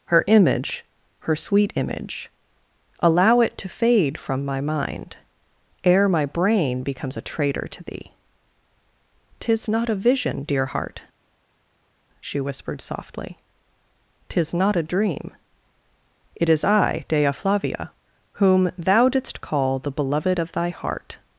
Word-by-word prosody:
Her 170 -1 +5
image, 210 -3 +4 0.3
her 160 - -1
sweet 205 +6 +2
image, - - -5 0.7
allow 185 +8 +5
it 235 - 0
to 190 - -6
fade 210 - +2
from 135 0 -4
my 135 -1 -3
mind 150 +1 -4 0.7
ere 190 +2 +5
my 165 -6 +2
brain 160 - 0
becomes 135 0 -5
a - - -5
traitor 145 -3 -3
to - - -10
Thee!" - - -12 1.3
"'Tis 225 -2 0
not 225 +2 0
a 215 - +1
vision, 245 - +1
dear 140 -2 0
heart," 130 - -5 1.2
she 140 - -5
whispered 135 0 -6
softly, - - -9 0.9
"'tis 165 -2 -1
not 190 +4 +2
a 170 - +1
dream. 180 +1 -2 1.0
It 170 - -1
is 160 -1 +4
I, 205 -7 +2
Dea 150 -2 +2
Flavia, 195 +7 -2 0.4
whom 185 -2 +4
thou 195 +8 +4
didst 260 0 -1
call 135 -2 -1
the 145 +1 -5
beloved 150 +6 0
of 165 -1 -2
thy 175 0 -2
heart. - - -7
170 Hz, 130 wpm, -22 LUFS, 145-205 Hz, 1.3 s, Her